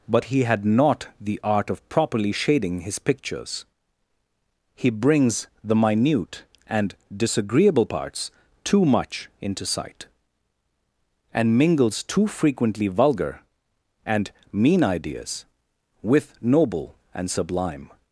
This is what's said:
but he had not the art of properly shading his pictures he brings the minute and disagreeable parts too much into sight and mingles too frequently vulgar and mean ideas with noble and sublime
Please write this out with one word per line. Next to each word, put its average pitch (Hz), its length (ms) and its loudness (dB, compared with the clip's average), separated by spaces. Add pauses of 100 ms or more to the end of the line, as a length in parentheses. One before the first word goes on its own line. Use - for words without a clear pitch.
but 117 180 2
he 131 180 0
had 110 220 0
not 123 420 2 (120)
the 104 240 -6
art 104 260 0
of - 200 -8
properly 110 420 0
shading 98 500 -2
his 90 180 -10
pictures - 640 -6 (1080)
he - 140 0
brings 123 580 0 (160)
the 107 120 0
minute 110 680 0 (240)
and 104 280 -2 (180)
disagreeable 113 720 2
parts - 460 -8 (340)
too 202 220 4
much 110 420 0 (140)
into 98 240 -6
sight - 400 -8 (1300)
and 113 240 2
mingles 139 460 2
too 208 240 0
frequently 117 580 0
vulgar 95 540 0 (640)
and 107 240 -2 (220)
mean 143 320 2
ideas 76 600 -4 (540)
with 131 400 0
noble 113 560 0 (160)
and 90 160 -6
sublime 87 640 -4 (220)